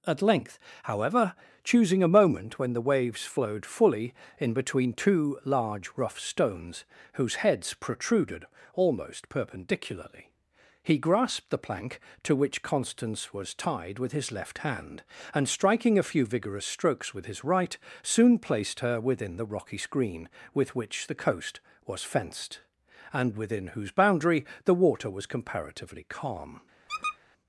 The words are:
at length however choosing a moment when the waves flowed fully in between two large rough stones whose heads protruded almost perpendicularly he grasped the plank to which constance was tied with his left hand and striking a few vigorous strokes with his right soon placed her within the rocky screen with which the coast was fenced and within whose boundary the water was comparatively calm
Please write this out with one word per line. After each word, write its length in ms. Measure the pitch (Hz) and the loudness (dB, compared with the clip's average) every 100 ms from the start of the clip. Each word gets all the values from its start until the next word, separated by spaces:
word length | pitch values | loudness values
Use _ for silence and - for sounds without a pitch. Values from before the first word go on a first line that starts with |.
| - | -2
at 160 | 151 | 2
length 340 | 202 175 - - - - | 4 4 0 -20 -20 -12
however 520 | - 104 117 240 202 - - _ | -6 -2 2 2 0 -2 -20 _
choosing 380 | - 240 196 190 | 4 6 6 6
a 120 | 175 | 8
moment 440 | 202 190 90 104 - | 8 8 4 -4 -4
when 160 | 127 | -2
the 80 | 120 | 0
waves 420 | 123 135 123 110 | 2 2 2 -4
flowed 440 | - - 113 104 - | -6 -2 -2 -4 -8
fully 480 | - 220 107 120 - - - | 4 4 4 -6 -10 -20 -4
in 120 | 131 | -2
between 420 | 117 131 135 127 | 0 0 0 0
two 460 | 117 202 185 147 135 | 0 2 2 0 -2
large 460 | 135 135 113 104 85 | 0 0 0 -6 -10
rough 240 | - 117 - | -6 -6 -4
stones 640 | - - 135 90 85 - - - - | -8 0 0 0 -12 -14 -18 -20 -14
whose 220 | - 120 | -2 -2
heads 400 | - 214 120 - | 2 2 0 -4
protruded 680 | - - 117 - 226 143 82 - _ - | -8 -8 -6 0 2 2 -6 -14 _ -10
almost 560 | - 185 110 73 - - | 0 2 2 -6 -14 -8
perpendicularly 1040 | 143 107 95 90 - - 90 80 - - _ _ _ _ _ | -6 -6 -10 -6 -6 -4 -12 -12 -20 -20 _ _ _ _ _
he 160 | - 151 | 0 0
grasped 540 | 160 202 254 - _ | 4 2 2 -2 _
the 80 | 135 | -8
plank 400 | - 98 123 - - - | -6 -8 -8 -12 -20 -12
to 120 | - | 0
which 280 | 139 139 - | 2 2 -2
constance 680 | - 147 120 - 113 107 - | -2 -2 -2 -6 -6 -6 -8
was 220 | 101 92 | -10 -10
tied 460 | - - 123 87 101 | -4 -4 -2 -6 -6
with 120 | 127 | -4
his 200 | 151 131 | -4 -6
left 280 | 104 82 - | -8 -10 -6
hand 440 | 151 110 - - _ - - | -6 -6 -8 -16 _ -20 -4
and 120 | 151 135 | 0 0
striking 520 | - 190 226 240 202 | 2 2 4 4 4
a 40 | |
few 220 | - 156 | 2 0
vigorous 400 | 113 120 104 98 | 0 -2 -6 -8
strokes 480 | - - 175 123 - | -8 -2 0 0 -6
with 140 | 101 98 | -10 -10
his 160 | 98 | -8
right 340 | 135 185 175 - - - | -2 0 0 -8 -16 -12
soon 380 | - - 247 233 | 0 8 8 8
placed 400 | - 117 101 - | 2 -2 -2 -4
her 200 | 123 117 | -2 0
within 380 | 120 127 101 87 | 0 -2 -4 -6
the 80 | |
rocky 320 | 110 101 - 101 | -6 -6 -8 -10
screen 520 | - 143 117 82 82 - - | -4 -2 -2 -4 -14 -18 -6
with 200 | 143 135 | -2 -2
which 340 | 127 107 - - | -2 -6 -8 -8
the 80 | |
coast 440 | 147 - 90 - - _ _ | -2 0 0 -6 -12 _ _
was 200 | - 92 | -10 -10
fenced 560 | - 131 85 - - - _ _ _ - - | -2 -4 -4 -12 -14 -16 _ _ _ -20 -8
and 240 | 139 127 | -2 -2
within 340 | 104 107 107 92 | -2 -6 -6 -6
whose 220 | - 101 | -10 -4
boundary 540 | - 202 180 165 160 - - | 4 4 4 2 0 -2 -4
the 120 | - | 2
water 360 | 180 180 107 110 | 6 4 4 -6
was 160 | 95 - | -8 -8
comparatively 800 | 127 - 95 76 - - 82 | -8 -6 -8 -8 -12 -14 -16
calm 560 | - - 143 90 73 - _ _ _ 1077 1077 - _ _ | -14 -10 -8 -8 -12 -16 _ _ _ -8 -8 -10 _ _